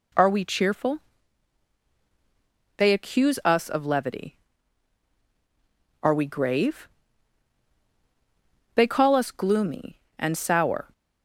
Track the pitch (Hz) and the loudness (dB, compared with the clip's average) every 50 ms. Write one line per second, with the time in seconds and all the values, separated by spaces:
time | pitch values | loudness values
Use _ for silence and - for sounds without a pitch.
0 | _ _ _ - 185 196 196 208 185 - - - 185 190 214 - - 247 294 311 | _ _ _ 4 4 4 4 -2 -4 -4 -4 -2 -2 -2 -2 -4 -4 -6 -6 -6
1 | _ _ _ _ _ _ _ _ _ _ _ _ _ _ _ _ _ _ _ _ | _ _ _ _ _ _ _ _ _ _ _ _ _ _ _ _ _ _ _ _
2 | _ _ _ _ _ _ _ _ _ _ _ _ _ _ _ - 202 208 202 202 | _ _ _ _ _ _ _ _ _ _ _ _ _ _ _ 2 2 4 4 2
3 | - - - 247 262 285 277 - - 170 165 165 - - - 156 147 147 147 143 | -2 -2 0 2 2 2 0 0 2 2 2 2 0 -6 -8 -6 -4 -2 -2 -2
4 | 135 131 - - - - _ _ _ _ _ _ _ _ _ _ _ _ _ _ | -2 -4 -10 -10 -14 -16 _ _ _ _ _ _ _ _ _ _ _ _ _ _
5 | _ _ _ _ _ _ _ _ _ _ _ _ _ _ _ _ _ _ _ _ | _ _ _ _ _ _ _ _ _ _ _ _ _ _ _ _ _ _ _ _
6 | - 156 151 151 147 143 - 143 135 127 127 139 196 294 - - - _ _ _ | 0 0 0 0 -2 -6 -4 -4 -2 -2 0 0 -2 -2 -4 -8 -20 _ _ _
7 | _ _ _ _ _ _ _ _ _ _ _ _ _ _ _ _ _ _ _ _ | _ _ _ _ _ _ _ _ _ _ _ _ _ _ _ _ _ _ _ _
8 | _ _ _ _ _ _ _ _ _ _ _ _ _ _ _ - 233 233 - - | _ _ _ _ _ _ _ _ _ _ _ _ _ _ _ 2 2 2 4 2
9 | 269 269 277 262 240 - - - - 190 208 214 208 175 135 - - - - _ | 4 4 4 2 0 -4 -6 -4 0 0 0 0 0 -4 -6 -8 -12 -18 -18 _
10 | _ _ _ - 160 156 165 - - - 175 170 165 131 82 - - _ _ _ | _ _ _ -6 -4 -4 -4 -4 -2 0 0 2 2 0 -2 -4 -8 _ _ _
11 | _ _ _ _ | _ _ _ _